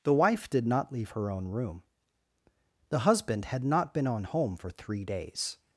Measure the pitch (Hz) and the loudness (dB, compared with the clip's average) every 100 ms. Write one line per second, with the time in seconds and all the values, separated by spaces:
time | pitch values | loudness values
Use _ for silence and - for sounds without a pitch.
0 | - 143 185 226 - 131 117 127 - 127 | 4 6 6 2 0 0 4 2 0 -6
1 | 107 110 101 95 92 107 117 85 _ _ | -6 -4 -2 -2 -4 -4 -4 -8 _ _
2 | _ _ _ _ _ _ _ _ _ 131 | _ _ _ _ _ _ _ _ _ 2
3 | 147 220 - 107 98 131 135 160 170 156 | 4 4 2 -4 -2 -2 2 2 2 -2
4 | 135 113 98 160 127 90 90 - - 104 | -2 -2 -2 -2 -2 -4 -8 -10 -6 -6
5 | 98 95 82 - - - _ | -4 -6 -6 -8 -8 -10 _